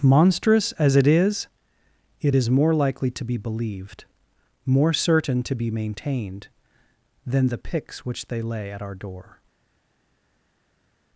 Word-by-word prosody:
"Monstrous 180 +10 +5
as 140 -3 +4
it 140 -1 +6
is, 180 +8 +3 0.7
it 145 -3 +2
is 125 -3 +2
more 150 +5 +4
likely 135 -3 0
to 125 - -9
be 120 0 -3
believed 110 -3 -7 0.6
more 140 +5 +3
certain 155 -7 +2
to 135 - -4
be 115 -2 -3
maintained 110 -1 -6 0.8
than 130 +1 +2
the 120 -1 -4
picks 165 +4 -8
which 125 -1 -6
they 115 -2 -5
lay 110 -3 -6
at 100 0 -10
our 100 -1 -9
door. 95 -1 -14
125 Hz, 135 wpm, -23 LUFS, 110-145 Hz, 0.8 s, it